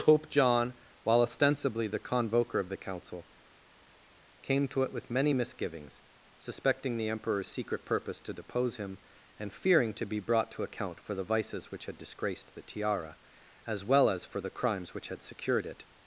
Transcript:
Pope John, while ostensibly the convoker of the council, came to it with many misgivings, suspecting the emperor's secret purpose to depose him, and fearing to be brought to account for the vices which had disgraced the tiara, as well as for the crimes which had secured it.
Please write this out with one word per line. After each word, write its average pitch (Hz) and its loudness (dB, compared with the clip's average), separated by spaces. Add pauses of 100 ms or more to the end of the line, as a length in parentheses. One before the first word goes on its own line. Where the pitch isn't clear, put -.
Pope 151 6
John, 123 4 (300)
while 117 6
ostensibly 120 2
the 101 -2
convoker 117 2
of 92 -2
the 92 -6
council, 90 -8 (1160)
came 139 2
to 131 0
it 131 -2
with 123 -8
many 139 2
misgivings, 87 -4 (380)
suspecting 123 -2
the 110 -2
emperor's 110 -2
secret - -6
purpose 104 -2
to 104 -8
depose 123 -4
him, 98 -8 (400)
and 104 -8
fearing 139 2
to 107 -4
be 104 -2
brought 113 2
to 107 -4
account 95 -6
for - -8
the 95 -2
vices 104 -2
which - -10
had 92 -8
disgraced - -8
the - -12
tiara, 101 -2 (500)
as 101 -4
well 131 6
as 92 -2
for - -6
the 90 -6
crimes 98 -2
which - -10
had 92 -8
secured 110 -2
it. - -12 (220)